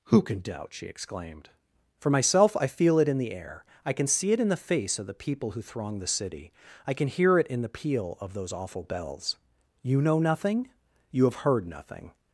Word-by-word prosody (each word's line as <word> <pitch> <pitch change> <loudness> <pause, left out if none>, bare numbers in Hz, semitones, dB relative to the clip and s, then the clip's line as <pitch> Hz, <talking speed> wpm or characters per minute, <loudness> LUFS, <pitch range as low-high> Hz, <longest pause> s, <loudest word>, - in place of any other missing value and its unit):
"Who - - +7
can - - -6
doubt?" - - -10
she - - -10
exclaimed. 80 -4 -11 0.5
"For - - 0
myself, 185 - +6
I 135 - +1
feel 160 +3 +4
it 150 - +5
in 140 -2 +1
the 120 -4 -3
air! 90 -2 -13 0.2
I - - 0
can 145 -1 -1
see 195 +9 +3
it 230 - +4
in 230 - +2
the 185 - +2
face 160 - -1
of 105 - -9
the 100 - -10
people 135 0 -6
who 115 - -8
throng 105 -3 -8
the 90 - -10
city! - - -3 0.4
I 135 - 0
can 145 +2 -1
hear 180 +5 +5
it 160 - +3
in 125 -2 -4
the 115 - -5
peal 120 - -4
of 100 -1 -11
those 95 -4 -7
awful 95 +2 -9
bells! - - -5 0.4
You 135 +2 +2
know 155 +1 +3
nothing? 200 +10 0 0.4
You 130 -2 +5
have 120 -2 +1
heard 125 - +1
nothing?" 85 - -14
135 Hz, 220 wpm, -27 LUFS, 105-160 Hz, 0.5 s, Who